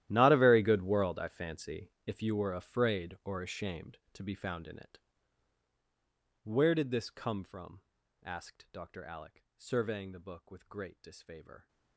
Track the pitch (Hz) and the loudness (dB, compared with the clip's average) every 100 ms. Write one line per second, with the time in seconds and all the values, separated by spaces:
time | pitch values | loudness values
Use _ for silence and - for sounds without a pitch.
0 | _ 104 131 147 127 113 104 104 92 101 | _ 6 8 10 10 8 6 2 2 2
1 | 92 78 82 - 85 78 - 80 92 _ | 2 -2 -8 -8 -10 -8 -10 -10 -12 _
2 | - - 110 104 98 90 - 120 120 101 | -12 -4 -2 0 -2 -4 -6 0 2 0
3 | 85 92 - 95 90 - 101 82 - - | -6 -12 -8 -6 -6 -6 -6 -6 -12 -20
4 | _ - 98 95 98 85 80 80 - - | _ -12 -8 -6 -6 -8 -10 -16 -18 -20
5 | _ _ _ _ _ _ _ _ _ _ | _ _ _ _ _ _ _ _ _ _
6 | _ _ _ _ 107 113 160 160 135 120 | _ _ _ _ -4 2 4 4 0 -4
7 | - - 120 101 92 92 87 95 _ _ | -4 -8 -4 -4 -6 -14 -14 -18 _ _
8 | _ _ - 87 - _ - 95 82 95 | _ _ -10 -10 -10 _ -16 -14 -12 -14
9 | 82 80 78 _ _ _ - 123 110 104 | -12 -14 -14 _ _ _ -4 -2 -2 -6
10 | 95 92 90 85 _ 92 _ 101 92 - | -8 -12 -14 -14 _ -20 _ -10 -10 -14
11 | - - - 80 - - _ _ _ | -20 -20 -18 -18 -18 -20 _ _ _